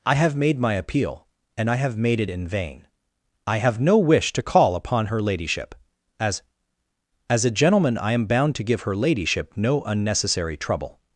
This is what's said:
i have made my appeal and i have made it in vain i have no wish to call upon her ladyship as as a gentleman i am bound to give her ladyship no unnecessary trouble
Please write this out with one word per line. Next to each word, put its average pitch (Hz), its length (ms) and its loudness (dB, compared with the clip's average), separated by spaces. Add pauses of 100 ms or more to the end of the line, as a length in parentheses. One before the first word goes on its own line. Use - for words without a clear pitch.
i 131 120 2
have 151 200 0
made 143 220 0
my 120 160 0
appeal 95 540 -4 (280)
and 110 140 -2
i 120 60 0
have 131 200 -4
made 117 240 0
it 101 120 -2
in 90 180 -6
vain 82 400 -6 (580)
i 107 120 -2
have 117 240 0
no 180 160 4
wish 156 360 4
to 120 100 -2
call 117 340 4
upon 110 300 -2
her 110 140 -4
ladyship 92 540 -4 (460)
as 107 220 -2 (880)
as 117 160 2
a 123 60 4
gentleman 143 480 2
i 107 160 -2
am 120 140 0
bound 131 300 2
to 117 60 -6
give 107 200 0
her 101 120 -2
ladyship 113 600 -2
no 123 260 0
unnecessary 104 760 -2
trouble - 440 -6 (140)